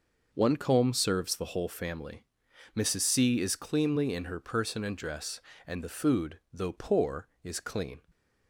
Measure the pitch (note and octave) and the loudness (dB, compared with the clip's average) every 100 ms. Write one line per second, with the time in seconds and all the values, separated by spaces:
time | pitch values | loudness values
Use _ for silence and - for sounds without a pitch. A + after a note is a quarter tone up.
0 | _ _ _ - A#2 D3 - B2+ B2+ B2 | _ _ _ 2 4 4 4 6 6 2
1 | - F#2 F2 - - F#2 F2 - F2 E2 | 2 2 0 -6 -4 -4 -4 -4 -6 -6
2 | D2 - _ _ _ - - A2 G#2 G2 | -10 -14 _ _ _ -20 -8 -2 -2 0
3 | - - B2 A#2+ F#2 - - D3+ D3+ D3 | 0 4 4 4 0 -2 -2 0 2 2
4 | C#3+ F2 E2+ F2+ - A2+ A2 A2 G#2 G2 | 0 -2 -4 -8 -2 -2 -2 -4 -4 -4
5 | D#2+ D2+ - - - - - F2+ E2+ - | -6 -6 -8 -12 -16 -20 -10 -8 -8 0
6 | D3+ A2+ D#2+ - _ F2 F2+ - - D3+ | 2 2 0 -10 _ -6 -4 -4 0 2
7 | D#2 C#2 - _ F2 E2+ - G#2+ D2+ D2 | 2 -4 -12 _ -10 -8 -6 -6 -6 -10
8 | _ _ _ _ | _ _ _ _